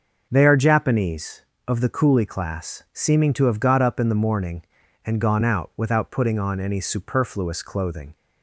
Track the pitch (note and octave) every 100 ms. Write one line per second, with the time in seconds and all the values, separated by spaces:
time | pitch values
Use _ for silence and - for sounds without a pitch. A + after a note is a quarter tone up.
0 | _ _ _ B2+ C#3+ C#3+ D3 D3+ C#3 A2+
1 | F#2 D#2+ - - _ _ - A#2+ A#2+ -
2 | D3+ C3 G#2+ - E2 E2 - - _ -
3 | - D3+ D3+ C3+ C3 G#2+ B2+ C3 B2 -
4 | A#2 G#2+ A2 G#2+ F2 E2+ _ _ _ _
5 | - A2+ A2+ G#2+ A#2 G2+ - - G#2+ A2+
6 | G2 - A#2 A2 G2 F#2+ G2 G2 - G#2
7 | - C3 B2 G2+ F2 E2 - G2+ F#2 D#2+
8 | D2 - _ _